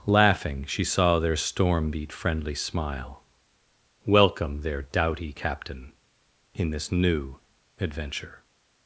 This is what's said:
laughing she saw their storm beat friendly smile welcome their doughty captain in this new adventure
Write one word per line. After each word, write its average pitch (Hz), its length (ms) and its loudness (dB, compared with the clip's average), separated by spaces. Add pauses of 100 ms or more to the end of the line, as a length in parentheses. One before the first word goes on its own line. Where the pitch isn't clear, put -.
laughing 98 580 4
she - 180 -4
saw 87 360 4
their 82 160 0
storm 82 560 0
beat 76 200 -8
friendly 78 440 -4
smile 71 680 -6 (840)
welcome 90 560 4
their 73 200 -4
doughty 82 520 -2
captain 67 640 -8 (600)
in 85 160 -2
this 76 220 -6
new 82 480 0 (400)
adventure 73 640 -8 (440)